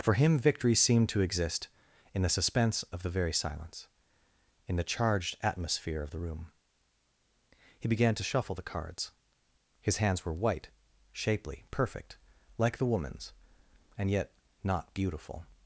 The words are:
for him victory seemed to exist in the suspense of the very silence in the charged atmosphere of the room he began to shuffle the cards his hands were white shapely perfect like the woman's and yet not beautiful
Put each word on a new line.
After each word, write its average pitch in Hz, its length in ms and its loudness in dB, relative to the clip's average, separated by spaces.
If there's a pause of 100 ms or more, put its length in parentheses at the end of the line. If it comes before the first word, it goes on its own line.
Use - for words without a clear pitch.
for 107 140 4
him 151 240 6
victory 123 340 4
seemed 117 360 4
to 104 120 2
exist 90 460 0 (460)
in 95 100 2
the 90 60 2
suspense 113 540 2
of 87 200 -10
the 95 60 -2
very 87 220 0
silence 80 560 -6 (800)
in 90 80 0
the 87 80 2
charged 104 600 0
atmosphere - 580 -4
of 73 80 -8
the 80 100 -8
room 82 340 -8 (1300)
he - 100 -6
began 113 260 4
to - 100 -2
shuffle 117 320 -2
the 90 60 -10
cards - 500 -8 (680)
his - 160 0
hands 98 260 2
were 85 80 -4
white 98 380 -2 (420)
shapely - 580 -4
perfect - 460 -4 (420)
like 117 200 0
the 131 80 0
woman's 92 480 -4 (640)
and 98 140 0
yet 98 220 0 (300)
not 95 300 -2
beautiful 90 540 -4 (180)